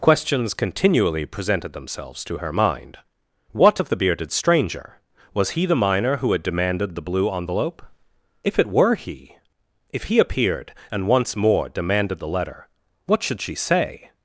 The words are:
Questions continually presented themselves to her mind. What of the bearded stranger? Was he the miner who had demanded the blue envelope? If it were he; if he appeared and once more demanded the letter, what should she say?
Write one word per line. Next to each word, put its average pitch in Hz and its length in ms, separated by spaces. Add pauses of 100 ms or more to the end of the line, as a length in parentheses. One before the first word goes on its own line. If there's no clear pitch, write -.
Questions 131 540
continually 95 720
presented 90 460
themselves 69 500
to 87 140
her 78 140
mind. 87 460 (540)
What 185 300
of 165 100
the 101 80
bearded 87 340
stranger? - 640 (400)
Was 101 180
he 170 140
the 170 100
miner 107 420
who 113 140
had 90 100
demanded 90 540
the 85 60
blue 92 280
envelope? 95 520 (600)
If - 160
it 147 80
were 147 300
he; 67 400 (580)
if - 180
he 240 60
appeared 104 560 (180)
and 98 160
once 123 260
more 101 360
demanded 92 500
the 78 80
letter, 87 400 (380)
what 208 160
should - 180
she - 140
say? - 560 (160)